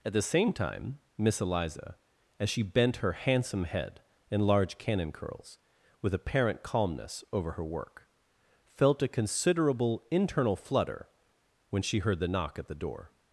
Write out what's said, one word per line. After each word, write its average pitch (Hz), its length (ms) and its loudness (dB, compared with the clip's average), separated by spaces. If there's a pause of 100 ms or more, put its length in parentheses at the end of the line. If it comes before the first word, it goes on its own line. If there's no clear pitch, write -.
At 104 100 -4
the 107 80 4
same 190 300 2
time, 85 480 -6 (180)
Miss 107 220 2
Eliza, 87 580 -2 (420)
as 104 100 0
she - 140 -2
bent 120 340 2
her 95 160 0
handsome 123 520 0
head 78 360 -6 (300)
and 104 160 2
large 101 300 4
cannon 92 340 -2
curls - 480 -14 (420)
with 95 120 0
apparent 117 500 0
calmness 87 680 -2
over 85 200 -2
her 85 120 -6
work, 78 440 -8 (580)
felt 143 380 2
a 131 40 0
considerable 123 1000 2
internal 160 460 2
flutter 90 540 -2 (600)
when 101 120 2
she - 160 0
heard 90 220 0
the 87 80 2
knock 90 300 -2
at - 80 -10
the 80 80 -10
door. 80 360 -8 (220)